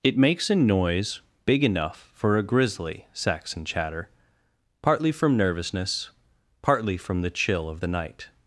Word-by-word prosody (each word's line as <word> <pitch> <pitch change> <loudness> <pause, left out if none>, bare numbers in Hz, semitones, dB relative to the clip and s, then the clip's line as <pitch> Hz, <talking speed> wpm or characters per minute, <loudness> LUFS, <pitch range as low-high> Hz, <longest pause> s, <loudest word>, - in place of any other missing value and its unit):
"It 130 -1 +4
makes 160 +9 +5
a 210 - +4
noise 100 - +2 0.2
big 135 +4 +4
enough 90 - -1
for 105 0 +2
a - - +2
grizzly," 100 -7 0
Saxon 80 - -3
chatter, 80 +1 -4 0.7
partly 155 +1 +3
from 155 -3 +2
nervousness, 90 -1 -1 0.5
partly 100 -4 +2
from 90 0 -4
the 90 - -2
chill 90 -2 0
of 80 +2 -11
the 90 - -3
night. 85 -2 -6
95 Hz, 150 wpm, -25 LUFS, 85-130 Hz, 0.7 s, makes